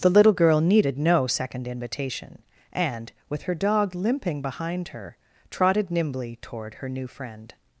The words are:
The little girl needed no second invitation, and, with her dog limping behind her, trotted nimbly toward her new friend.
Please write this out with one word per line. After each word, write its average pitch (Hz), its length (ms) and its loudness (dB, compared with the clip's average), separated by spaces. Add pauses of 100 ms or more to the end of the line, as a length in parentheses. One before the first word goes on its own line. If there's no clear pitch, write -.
The 180 80 4
little 208 240 8
girl 160 280 4
needed 165 360 4
no 151 300 2
second 127 400 -6
invitation, 123 720 -8 (340)
and, 120 380 -4 (180)
with 151 140 -4
her 180 100 -2
dog 202 400 0
limping 180 480 -2
behind 165 480 -4
her, 104 260 -12 (360)
trotted 185 400 2
nimbly 131 500 -2
toward 110 340 -10
her 131 140 -8
new 131 180 -6
friend. 110 460 -14 (260)